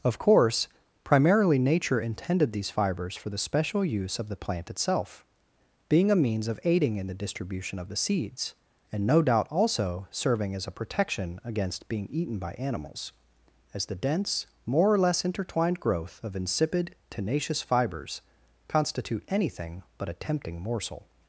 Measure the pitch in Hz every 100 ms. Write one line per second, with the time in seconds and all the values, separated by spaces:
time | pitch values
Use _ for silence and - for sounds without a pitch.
0 | 127 - - 208 117 - - _ _ _
1 | - 139 151 214 196 139 131 170 - 123
2 | 113 110 - 180 139 104 98 - 101 92
3 | 90 - 107 98 - 147 156 202 190 104
4 | 95 - 107 104 - 87 - 95 - 180
5 | 90 - _ _ _ _ _ _ _ 156
6 | 202 196 127 113 110 110 175 175 139 104
7 | 95 95 101 - 92 92 - 98 90 101
8 | - 196 110 - - - _ _ _ -
9 | 151 160 143 113 - 160 226 - 95 90
10 | 98 - 139 113 101 95 95 - 113 -
11 | 196 - 87 87 120 107 95 - - 110
12 | 98 156 175 101 92 - 139 98 73 -
13 | - _ _ _ _ _ _ 104 - 92
14 | 135 165 196 - - _ - 139 202 202
15 | 180 175 185 180 180 165 165 180 117 87
16 | 82 - 107 95 92 - 160 175 175 -
17 | _ - 98 143 - 147 - 123 120 80
18 | 71 - _ _ _ _ - 156 147 -
19 | - 110 - 202 165 - 82 87 - _
20 | 95 - - 151 - 85 98 117 - -
21 | - _